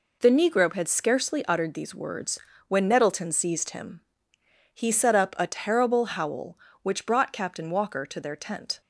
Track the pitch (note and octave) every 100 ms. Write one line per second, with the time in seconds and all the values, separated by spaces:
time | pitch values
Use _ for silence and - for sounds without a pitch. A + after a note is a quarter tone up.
0 | _ _ A#3+ C4 E4+ G#3+ F3 F#3 E3+ -
1 | A3+ B3+ - D4+ - E3+ E3 D#3 D3+ -
2 | D#3 - - - - - _ G3 F#3+ B3
3 | A3 - F3 D#3 F3 E3 - - - E3
4 | _ _ _ _ _ _ _ - A3+ A3
5 | B3 G#3 F#3+ - F3 - G#3 A#3 B3 A#3+
6 | A3+ G3 D3+ C#3+ D#3+ - - _ F#3+ G3
7 | - A#3+ - - F#3 - D#3+ F#3 G#3 C3+
8 | C3+ F3 D3 D3+ - G#3+ - -